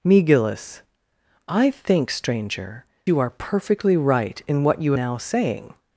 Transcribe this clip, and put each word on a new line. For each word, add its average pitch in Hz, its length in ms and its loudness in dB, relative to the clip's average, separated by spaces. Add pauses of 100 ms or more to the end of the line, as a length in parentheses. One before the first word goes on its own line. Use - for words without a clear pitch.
MEGILLUS: 151 760 2 (640)
I 233 220 0
think, 180 420 -2
Stranger, 104 760 -6 (220)
you 170 120 2
are 123 120 -2
perfectly 196 680 0
right 127 500 0
in 143 160 0
what 151 200 0
you 143 120 0
now 123 220 -4
saying. 117 580 -4 (200)